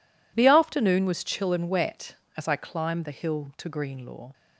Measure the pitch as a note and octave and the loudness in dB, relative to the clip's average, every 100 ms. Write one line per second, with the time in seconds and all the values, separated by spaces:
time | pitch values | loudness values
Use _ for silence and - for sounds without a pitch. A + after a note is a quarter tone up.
0 | _ _ _ - B3+ D4+ D#4+ D4 G#3 F#3 | _ _ _ 4 6 6 4 2 2 4
1 | F#3+ F3 - - F#3+ F3 E3+ F#3 D3+ - | 2 -2 -6 -4 0 0 0 0 -2 -6
2 | - - _ - D#3+ D3 - E3 D#3+ E3+ | -18 -18 _ -8 -2 -4 -4 -4 -2 -4
3 | D3+ C#3+ D#3+ D#3 C#3+ - E3+ D3 C#3 C3+ | -6 -6 -4 -4 -6 -12 -10 -6 -6 -8
4 | B2 B2 B2 - _ | -12 -14 -16 -20 _